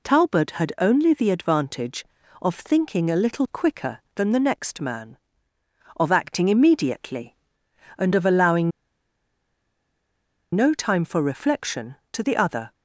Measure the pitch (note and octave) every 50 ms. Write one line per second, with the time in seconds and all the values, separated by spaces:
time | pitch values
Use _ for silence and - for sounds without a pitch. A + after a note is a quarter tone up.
0 | _ - C4+ D#4 F4 - - E3+ D3+ - - - E3+ D3+ - - F3+ G3+ A#3+ C#4+
1 | D#4 E4 D4+ - A#3 G#3 F#3 E3+ - - D#3+ D3+ C#3+ C#3 - - A#2+ B2 - -
2 | - _ _ _ _ _ - - - F#3 E3+ - - - D4+ D#4+ D#4+ - - F3+
3 | E3 E3 E3 F3 G#3+ A#3 - - C4+ - - - - D#4+ _ - - C3 A2+ -
4 | _ _ _ - G3+ G3+ A3+ B3+ C4+ C#4 - _ - - - - D#3 C3 A#2+ A2+
5 | A2 A2 B2+ _ _ _ _ _ _ _ _ _ _ _ _ _ _ - - -
6 | - C#3+ F#3 E3+ - - - - F3 F#3+ G#3 A3+ C#4 E4 D#4+ - - C3 A#2+ -
7 | - - C3 B2 A#2+ - _ _ _ _ _ _ _ _ _ _ _ - - -
8 | F#3+ F#3 F3+ G3 F3 F#3+ F3+ F#3 F3+ F3 E3+ E3+ E3+ E3+ - _ _ _ _ _
9 | _ _ _ _ _ _ _ _ _ _ _ _ _ _ _ _ _ _ _ _
10 | _ _ _ _ _ _ _ _ _ _ F3 G3 A#3+ D4 D#4 - - - D3+ E3+
11 | E3 - - E3+ D3 C#3+ C3 - - C#4+ D4 - - - - C3 A2 A#2+ C#3 _
12 | _ _ - - G#3+ C#4 - - G3+ E3 - A#2 A2+ - _ _